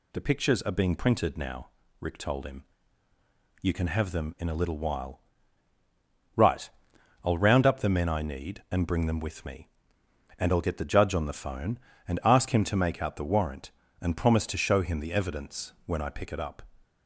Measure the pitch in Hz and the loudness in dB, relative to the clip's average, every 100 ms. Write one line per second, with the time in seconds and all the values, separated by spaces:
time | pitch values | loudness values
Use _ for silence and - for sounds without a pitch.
0 | _ 92 110 139 - 117 - 95 92 80 | _ -6 -2 -2 2 0 0 0 0 2
1 | 127 117 80 69 67 64 - _ _ _ | 0 0 -2 -4 -8 -8 -14 _ _ _
2 | 80 - - 69 71 67 - _ _ _ | -10 -8 -6 -6 -8 -14 -18 _ _ _
3 | _ _ _ _ _ _ 95 90 90 92 | _ _ _ _ _ _ -4 -2 -2 0
4 | 98 85 78 - 85 80 85 76 78 71 | -2 -2 -6 -6 -6 -2 -2 -2 -4 -4
5 | 65 - _ _ _ _ _ _ _ _ | -8 -14 _ _ _ _ _ _ _ _
6 | _ _ _ - 101 65 - _ _ _ | _ _ _ 4 4 4 -10 _ _ _
7 | _ _ 87 85 101 127 131 131 104 90 | _ _ -2 4 6 6 6 2 0 2
8 | 85 78 76 67 76 104 _ 92 85 85 | 2 -2 -4 -6 -10 -12 _ -2 0 0
9 | 80 80 78 - - 65 - _ _ _ | 0 -2 -4 -8 -14 -14 -20 _ _ _
10 | _ _ _ - 90 87 90 - 78 104 | _ _ _ -4 2 2 0 -4 2 4
11 | 101 95 76 - 76 65 80 120 - _ | 4 2 -2 -6 -8 -6 -6 -6 -12 _
12 | - 87 107 127 - 110 101 98 87 - | -6 0 6 4 4 0 2 0 0 -2
13 | 78 - 76 104 82 67 - _ _ _ | -8 -6 0 0 0 -6 -16 _ _ _
14 | 87 82 120 113 - - - 98 90 80 | -4 2 4 4 2 -4 2 2 2 -4
15 | 80 98 92 76 69 - - _ - 80 | -2 -2 -2 -6 -10 -12 -14 _ -6 -4
16 | 73 - - 76 76 - - - _ _ | -4 -8 -10 -8 -8 -10 -20 -20 _ _